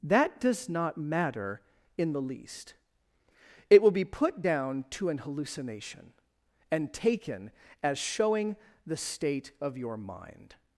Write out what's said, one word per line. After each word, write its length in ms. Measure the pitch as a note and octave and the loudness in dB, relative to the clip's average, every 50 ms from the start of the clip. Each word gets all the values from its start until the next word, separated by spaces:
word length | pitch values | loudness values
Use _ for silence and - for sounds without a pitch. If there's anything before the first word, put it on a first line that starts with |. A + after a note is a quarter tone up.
| - | 2
"That 360 | D3 F#3+ A#3+ D4 F4+ - - | 4 4 4 4 2 0 0
does 280 | - B3+ A#3 - - | 0 0 0 0 -4
not 300 | - E3 E3+ E3+ D#3 - | -4 -2 -2 -2 -2 -2
matter 640 | E3+ D3+ D3+ D#3+ E3 F3 C#3+ A#2 A2+ G2 G2 G2+ - _ _ _ _ _ _ _ | -4 -4 -2 0 0 0 0 -2 -4 -6 -6 -8 -8 _ _ _ _ _ _ _
in 160 | - E3+ D#3+ D3 | -2 0 0 0
the 80 | C#3 | -2
least. 540 | C3+ C3 C3 - - - - - - - - _ _ _ _ _ _ _ _ _ _ _ _ _ - - - - - _ | -4 -4 -6 -10 -12 -16 -16 -16 -16 -18 -20 _ _ _ _ _ _ _ _ _ _ _ _ _ -20 -20 -20 -20 6 _
It 120 | G#3 G3+ | 10 10
will 100 | G#3+ G#3+ | 10 8
be 140 | F3 F#3+ F#3 | 6 4 -2
put 380 | - - - D4 E4+ - - | -2 0 0 0 0 0 0
down 440 | F3 F3+ D#3+ C#3+ C3+ C3+ C3+ C3+ C3 - | 0 2 2 2 0 -2 -4 -6 -6 -8
to 180 | - - G3+ F3 | -8 -4 -2 -2
an 100 | D3+ C3 | -2 -4
hallucination 920 | A2 C#3+ C#3+ C#3+ D3 - - D3+ C3 B2 G#2+ G#2 - - - F2+ F2 E2 _ _ _ _ _ _ _ _ _ _ _ _ | -6 -6 -6 -6 -6 -8 -8 -10 -8 -10 -10 -10 -12 -14 -16 -16 -20 -20 _ _ _ _ _ _ _ _ _ _ _ _
and 220 | D#3 D#3+ D3+ C#3+ - | -2 -2 -2 -4 -6
taken 580 | - - A3+ A#3+ G#3+ - - A#2 F#2 G2 A2+ _ _ - - - _ - | 0 2 2 2 2 -4 -8 -10 -10 -12 -16 _ _ -20 -20 -10 _ -2
as 140 | D3 C#3+ | -2 -2
showing 580 | - - - - - A3 G#3+ G#3+ G#3+ G#3+ G#3+ G#3 - - - _ _ _ | -2 -4 -6 0 0 2 2 2 0 0 -2 -4 -8 -16 -20 _ _ _
the 120 | D#3+ D#3+ | -8 -6
state 540 | D#3 - - - - E3 D3 C#3+ C3+ - - _ _ | -6 -6 -10 -6 -2 -2 -2 -2 -2 -6 -10 _ _
of 160 | D3 C#3+ B2+ | -6 -6 -6
your 200 | C3 B2 A#2 A2+ | -6 -6 -6 -6
mind." 580 | A2 G#2 G2 F2+ F#2 F#2 - - - G2+ G2 - _ _ _ _ | -8 -8 -10 -12 -12 -14 -18 -18 -20 -20 -20 -20 _ _ _ _